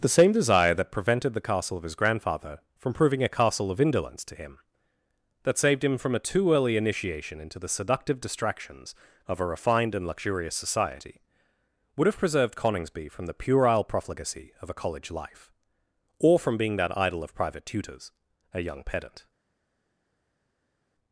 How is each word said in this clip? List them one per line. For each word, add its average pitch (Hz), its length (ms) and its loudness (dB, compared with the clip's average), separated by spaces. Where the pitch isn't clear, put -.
The - 80 2
same 180 220 8
desire 104 420 6
that 90 180 0
prevented 117 440 0
the 107 120 -4
Castle 95 300 -2
of 82 60 -8
his 80 100 -8
grandfather 85 680 -2
from 127 180 -4
proving 139 280 2
a 120 80 2
Castle 110 400 2
of 92 100 -2
Indolence 107 460 0
to - 100 -14
him, 71 220 -14
that 131 160 0
saved 143 240 4
him 135 160 2
from 127 160 0
a 110 40 0
too 180 340 2
early 127 260 4
initiation 90 640 -2
into 78 180 -14
the 90 80 -10
seductive 123 540 -2
distractions 92 720 -8
of 90 140 -4
a 90 40 2
refined 113 480 2
and 92 140 -4
luxurious 85 480 -4
society, - 640 -4
would 147 100 4
have 208 100 0
preserved 147 380 2
Coningsby 82 540 -2
from - 160 -10
the 82 80 -8
puerile 123 500 4
profligacy 82 760 -8
of 87 80 -12
a 87 80 -10
college 80 340 -6
life, 78 400 -12
or 165 220 6
from 120 160 0
being 107 220 -2
that 90 200 0
idol 90 240 0
of 76 140 -12
private 82 300 -4
tutors, - 480 -10
a 92 80 -4
young 76 240 -10
pedant. - 400 -8